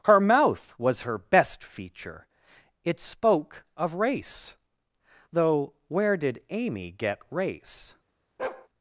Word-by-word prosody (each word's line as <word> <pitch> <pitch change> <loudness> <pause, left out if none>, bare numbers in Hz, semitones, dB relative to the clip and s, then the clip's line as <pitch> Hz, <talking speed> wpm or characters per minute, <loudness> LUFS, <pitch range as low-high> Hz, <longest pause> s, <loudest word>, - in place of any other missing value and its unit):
Her 210 -1 +10
mouth 240 +9 +4
was 125 +1 0
her 120 -2 -4
best 95 - +3
feature, 90 -3 -15 0.6
it 170 -1 -2
spoke 205 -9 0
of 170 +1 -2
race, 220 +9 -3 0.8
though 155 -4 +2 0.2
where 200 +5 +2
did 140 -9 -3
Amy 110 - -5
get 100 +1 -3
race? - - -6
160 Hz, 110 wpm, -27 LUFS, -, 0.8 s, Her